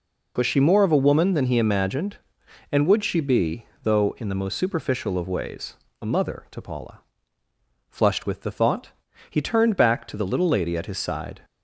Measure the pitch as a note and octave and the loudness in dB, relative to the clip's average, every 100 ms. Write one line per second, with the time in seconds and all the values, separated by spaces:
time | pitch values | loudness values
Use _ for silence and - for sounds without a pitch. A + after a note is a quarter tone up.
0 | _ _ _ - A#2+ - C#3+ G3+ G3 D3+ | _ _ _ -4 0 2 4 4 4 4
1 | C#3 D3 F#3 F3 B2+ A#2+ A2 G2+ F#2+ C3 | 4 4 2 0 2 2 2 2 0 -2
2 | G3+ - _ _ _ - - C#3+ D3+ G#3+ | -6 -10 _ _ _ -20 -4 0 2 0
3 | - E3 C#3 B2 E2 F2+ - _ A2 G#2+ | 0 -2 2 2 2 -4 -12 _ 0 2
4 | G#2 - G#2+ F#2+ G2 - F#3+ E3+ - B2+ | 2 -2 -4 -2 -4 -4 -4 -2 -2 -4
5 | G#2 F#2 F2 F2+ A#1+ - - - _ _ | -2 -4 -2 -4 -6 -10 -14 -18 _ _
6 | G#2+ D#3+ F#3 - - - G#2 D2+ - - | -4 -2 -4 -8 -14 -16 -10 -10 -10 -18
7 | _ _ _ _ _ _ _ _ _ - | _ _ _ _ _ _ _ _ _ 0
8 | G#2+ - - F#2+ G#2 - A#2 G#3 - _ | 0 0 -6 -6 -8 0 0 0 -8 _
9 | _ _ - D3+ C#3+ A3+ A3+ G3+ A#2 A#2+ | _ _ -4 -4 0 2 2 4 2 2
10 | - G2+ F#2+ C3 F3+ A2+ E2 E2+ E2 F2+ | -4 -6 -2 0 0 0 0 -4 -4 -8
11 | - D2+ D#2+ D#2+ _ _ | -6 -6 -8 -12 _ _